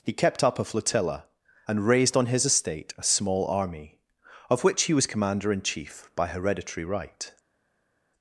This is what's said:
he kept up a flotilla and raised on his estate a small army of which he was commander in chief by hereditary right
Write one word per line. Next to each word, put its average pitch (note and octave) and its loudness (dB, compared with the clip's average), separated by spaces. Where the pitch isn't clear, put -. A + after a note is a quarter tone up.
he A2+ -2
kept - 2
up B2+ 4
a G#2+ -2
flotilla F2 -2
and G#2 0
raised B2 4
on B2+ 4
his B2 0
estate - -2
a - -14
small F#2+ 0
army F2 -4
of B2 2
which F#3 4
he E3+ 2
was C3+ 4
commander G2+ 0
in G2 0
chief - -8
by F2 0
hereditary F2+ -4
right F2 -8